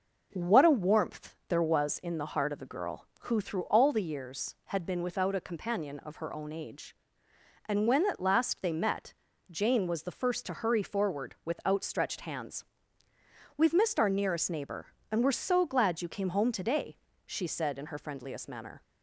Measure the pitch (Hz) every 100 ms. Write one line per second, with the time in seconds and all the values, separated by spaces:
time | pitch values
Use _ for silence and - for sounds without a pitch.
0 | _ _ _ 180 175 214 320 254 180 214
1 | 175 - - _ _ 170 160 156 147 -
2 | 170 165 151 156 143 147 135 104 87 80
3 | - _ - 220 - 196 - 220 285 233
4 | 175 143 127 139 - - - 196 170 180
5 | 175 190 190 190 - 170 226 226 147 143
6 | - - - 156 151 160 131 139 - _
7 | _ _ _ _ _ _ - 208 214 269
8 | 403 - 185 202 - - 175 160 208 101
9 | - _ _ _ - 165 220 254 180 170
10 | - - 247 240 - 165 226 233 - 202
11 | 208 143 127 - - 170 - 196 - -
12 | 160 - 170 139 117 - - _ _ _
13 | _ _ _ - - - 311 330 440 -
14 | 208 196 196 170 - 160 139 90 - _
15 | _ 220 254 - - 359 359 262 202 170
16 | 175 - 190 185 233 226 185 285 - -
17 | _ _ - - 170 - 151 135 147 147
18 | - 139 131 120 - 123 113 147 _ _